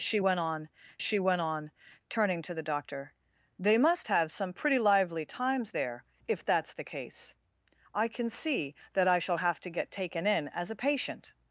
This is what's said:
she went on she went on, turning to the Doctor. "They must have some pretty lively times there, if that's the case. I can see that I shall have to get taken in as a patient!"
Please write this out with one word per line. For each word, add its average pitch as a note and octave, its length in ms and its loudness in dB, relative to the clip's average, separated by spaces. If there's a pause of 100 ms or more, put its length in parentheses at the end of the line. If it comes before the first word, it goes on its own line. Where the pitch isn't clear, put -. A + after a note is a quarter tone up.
she - 160 0
went F#3 220 4
on D#3 300 -2 (320)
she G#3 160 0
went F3+ 220 2
on, D#3 300 -2 (380)
turning F#3 340 0
to F3 100 -8
the D#3+ 80 -4
Doctor. C#3+ 500 -4 (460)
"They G#3 180 4
must D#4 300 4
have E3+ 240 2
some F#3 240 -4
pretty C#4 240 0
lively F#3+ 480 4
times B3+ 460 -2
there, B2 320 -2 (240)
if G3 180 -2
that's E3+ 280 0
the D3 100 -8
case. - 500 -10 (580)
I A#3+ 160 0
can A#3 220 -2
see F#3+ 460 -2 (180)
that F#3 140 4
I F3+ 100 4
shall E3+ 200 0
have F3 240 0
to F3+ 100 -6
get E3 180 -2
taken F3 380 -2
in E3 220 2
as F3 200 -4
a A3 60 -6
patient!" A#3+ 580 -2 (160)